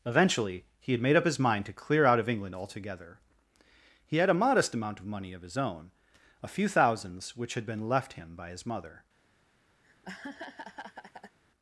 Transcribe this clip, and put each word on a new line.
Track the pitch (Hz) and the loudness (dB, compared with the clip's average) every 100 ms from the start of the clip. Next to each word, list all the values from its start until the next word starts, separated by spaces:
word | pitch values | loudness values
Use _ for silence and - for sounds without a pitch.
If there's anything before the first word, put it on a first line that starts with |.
Eventually | 123 123 185 - 104 90 _ _ | 2 4 4 2 -2 -6 _ _
he | - | -2
had | 120 | 0
made | 127 | 6
up | 156 | 6
his | 165 131 | 4 2
mind | 131 104 | 2 2
to | 101 | -4
clear | - - 151 | -12 0 6
out | 135 120 | 6 6
of | 110 | 2
England | 113 98 | -4 -6
altogether. | 92 98 110 98 90 85 - _ _ _ _ _ _ _ _ | -10 -10 -10 -10 -12 -14 -20 _ _ _ _ _ _ _ _
He | _ 156 | _ 2
had | 185 | 4
a | 175 | 4
modest | 247 240 - | 4 4 2
amount | 120 107 101 | -2 -4 -8
of | |
money | 92 104 95 | -8 -8 -10
of | 92 | -14
his | 90 131 | -8 -4
own, | 131 85 87 _ _ _ _ _ | -4 -4 -14 _ _ _ _ _
a | - | -8
few | - 202 | -2 2
thousands | 180 127 113 95 90 - - | 6 4 4 -6 -12 -12 -10
which | 117 | -6
had | 123 | -6
been | 107 107 110 | -6 -6 0
left | 131 - | 0 -2
him | - 82 | -16 -16
by | 85 87 | -16 -14
his | 90 | -12
mother. | 120 110 82 85 _ _ _ _ _ _ _ _ _ _ - 185 285 - 277 - 208 - 220 - - - 202 _ _ _ | -8 -8 -10 -20 _ _ _ _ _ _ _ _ _ _ -18 -14 -14 -14 -16 -14 -16 -14 -16 -16 -20 -20 -20 _ _ _